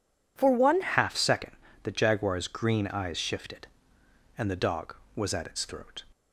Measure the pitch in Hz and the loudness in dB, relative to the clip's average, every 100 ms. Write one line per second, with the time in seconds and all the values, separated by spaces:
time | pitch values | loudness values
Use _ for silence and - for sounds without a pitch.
0 | _ _ _ - 269 240 262 349 370 - | _ _ _ 2 4 6 4 4 2 2
1 | 104 - - 123 - - - - - 98 | 2 0 0 0 -2 -16 -20 -10 -8 2
2 | 110 107 101 90 - - 113 110 101 101 | 2 4 0 -2 -4 -2 0 2 0 -4
3 | 92 78 - 101 - - - _ _ _ | -4 -6 -4 -6 -8 -16 -18 _ _ _
4 | _ _ _ - 104 92 104 82 - - | _ _ _ -6 -4 0 -2 -2 -8 -18
5 | - - 98 90 80 - - - - - | -14 -6 -4 -4 -6 -10 -10 -12 -14 -18
6 | - _ _ | -18 _ _